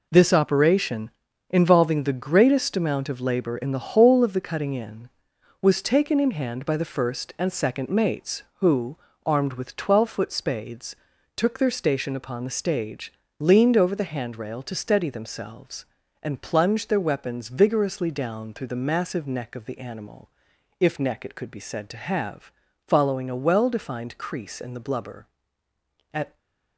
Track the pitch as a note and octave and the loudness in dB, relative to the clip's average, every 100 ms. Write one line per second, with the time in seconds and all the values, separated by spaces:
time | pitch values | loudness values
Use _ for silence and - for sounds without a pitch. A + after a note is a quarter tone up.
0 | _ E3+ F3 E3+ D3 C#3+ D#3 F#3+ - A2+ | _ 4 6 4 2 4 4 4 0 -8
1 | A2 _ _ _ _ F#3 E3+ F3 D#3+ D3+ | -10 _ _ _ _ 2 6 6 6 2
2 | C3+ C3 C#3 F3 B3+ C#4 - F#3+ E3 C#3 | 0 -4 2 4 6 4 0 -2 -2 -2
3 | C3+ B2+ B2+ B2 A#2 A#2+ C#3 C3+ - A3 | -4 -4 -2 -2 -4 -6 -4 -6 0 6
4 | A#3+ B3+ A#3 F#3 - D#3+ C#3+ C3+ G#2+ G#2+ | 8 8 2 -2 -4 -6 -4 -6 -8 -14
5 | A#2+ _ _ _ _ _ F#3+ F#3 - C4+ | -18 _ _ _ _ _ 2 2 2 2
6 | D4 C#4+ C#4 D#3+ B2 A#2+ C3+ D#3 E3 - | 2 2 0 -2 -4 -4 -4 -4 -4 -2
7 | B2 C#3 - - F#3 - C#3 C3+ C3 G3+ | -2 -2 -12 -4 -4 -2 -4 -2 -2 0
8 | G#3 A2 - - - _ F#3 C3+ A#2+ D#3 | 0 -2 -8 -12 -14 _ 2 2 -2 -10
9 | _ _ - D3 C#3+ B2 B2+ - - G3+ | _ _ -2 0 0 -4 -10 -8 2 4
10 | A3+ - F#3 - - A#2 A#2 A#2 - - | 4 -2 -4 -4 -4 -4 -8 -14 -14 -18
11 | _ _ _ - A#3 - C4 - D#3 C3+ | _ _ _ -2 -2 0 -2 0 0 0
12 | - C3+ - A#2+ B2+ - F3+ C#3+ G#2+ A#2+ | -2 -6 -8 -8 -6 -4 -2 -2 -4 -10
13 | - _ _ _ D3+ G3+ A#3+ A#3 F3+ G3 | -16 _ _ _ 6 6 8 6 2 0
14 | F#3+ D3+ A#2+ A2+ G#2+ A#2 - F#3+ - G#3 | -6 -6 -6 -8 -10 -10 -8 -10 0 0
15 | E3 A#2 A2+ - A2 A2 - - - _ | 0 -6 -10 -12 -12 -14 -18 -18 -20 _
16 | _ _ D3+ C3+ - D#3+ F3+ G#3+ - G#3 | _ _ -8 -6 0 2 4 0 0 -2
17 | E3 C#3+ B2 A#2+ A2 B2+ G#3 A3 G3+ - | 0 -2 -4 -8 -10 2 4 4 -2 -2
18 | E3+ D3 B2 A2 A2 G#2+ B2+ B2 C3+ E3 | -4 -4 -6 -6 -10 -10 -8 -4 -2 -2
19 | F3+ F3+ C#3 B2+ A#2 B2 A2 - B2+ A2 | -2 -6 -4 -6 -6 -12 -10 -10 -10 -12
20 | G#2 A#2 - _ _ _ _ _ F3 - | -14 -18 -20 _ _ _ _ _ 0 2
21 | C3+ A#2+ - - A#2 G#2 - A2 G#2 A2+ | -2 -2 -10 -10 -12 -12 -10 -10 -10 -12
22 | D3 F#3 G#2+ - - _ _ _ _ D#3 | -6 -4 -4 -10 -20 _ _ _ _ 4
23 | C#3 C3 B2+ B2+ C#3+ F#3+ B3 A3+ - A#2+ | 4 -2 -4 -2 2 2 2 -2 -6 -8
24 | A#2+ - - C#3+ G2 - - B2 A#2+ B2+ | -10 -12 -10 -10 -10 -12 -10 -10 -4 -6
25 | - - - _ _ _ _ _ _ _ | -6 -18 -20 _ _ _ _ _ _ _
26 | _ D3+ D3 _ _ _ _ | _ -8 -8 _ _ _ _